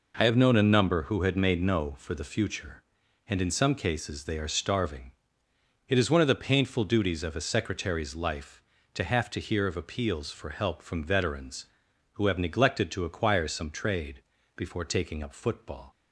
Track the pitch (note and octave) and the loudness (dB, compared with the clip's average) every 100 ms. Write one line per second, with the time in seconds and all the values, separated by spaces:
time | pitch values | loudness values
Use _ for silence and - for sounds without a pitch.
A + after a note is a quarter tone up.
0 | _ - A2+ A#2 B2+ A2+ G#2 G#2 F#2 F2 | _ 2 4 6 6 8 8 6 6 2
1 | D2+ G#2 F#2 F2+ F#2+ E2+ F#2+ F2+ D2 - | 0 0 2 2 2 2 2 0 -2 -8
2 | - E2+ D#2+ - G2+ - - - _ _ | -8 -8 -6 -2 -2 -4 -12 -18 _ _
3 | _ _ - G2 F2+ - C#3 C#3 F#2+ D#2+ | _ _ -6 -2 0 2 0 2 -2 -2
4 | - C#2+ - D#2+ D2+ - - G2 F2 C#2 | -6 -10 -6 -6 -4 -4 0 0 0 -6
5 | C2 _ _ _ _ _ _ _ _ B2+ | -16 _ _ _ _ _ _ _ _ 2
6 | A2+ E3 D3+ - - C#3 B2 - F#2+ A#2 | 4 4 4 2 2 2 2 -2 2 2
7 | F#2+ D#2+ E2 D#2+ - A2+ - F#2 G2 E2 | 2 -2 -4 -6 -2 -2 -2 -6 -4 -4
8 | D2+ D#2+ E2+ D2 - - _ _ _ - | -4 -4 -4 -4 -12 -20 _ _ _ -6
9 | F2+ B2 - G#2 - G#2+ G2 E2+ D#2 - | -2 -2 -2 -8 -2 0 0 -4 -8 -4
10 | A2+ D#2+ D2 - D2+ - G2+ E2 - F2 | -2 -2 -6 -12 -12 -4 -4 -4 -6 -6
11 | D2+ G2 F2 C#2 C2 - - _ _ _ | 0 2 2 -4 -10 -14 -16 _ _ _
12 | _ - G2+ F2 F2 A2 B2+ - F2 - | _ 0 0 2 -2 2 2 2 -4 -2
13 | E2+ - A2 G2 D#2 - E2 - A2 F#2 | -6 0 2 2 0 -6 -8 -4 -4 -4
14 | C#2+ C#2 _ _ _ - F2+ F2+ E2+ G2 | -6 -14 _ _ _ -10 -8 -6 -4 -2
15 | E2 D#2+ D2 - A#2+ A2 - C#2 C2+ _ | -2 -6 -8 -4 -4 -4 -10 -14 -14 _
16 | _ | _